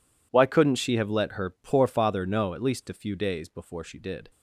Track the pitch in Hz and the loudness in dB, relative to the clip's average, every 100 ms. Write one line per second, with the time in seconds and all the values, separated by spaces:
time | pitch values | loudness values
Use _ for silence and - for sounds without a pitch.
0 | _ _ _ 123 131 - 147 127 - 117 | _ _ _ 4 4 4 4 2 0 -2
1 | 104 107 101 - 92 _ - 139 127 - | 0 -2 -2 -4 -8 _ 0 2 4 2
2 | 107 98 92 107 98 85 131 120 - 92 | 2 0 -2 -2 -2 -2 -4 -4 -8 -10
3 | 104 95 101 85 80 - - 85 80 - | -8 -4 -4 -4 -10 -16 -12 -12 -12 -12
4 | 95 73 - _ | -12 -12 -14 _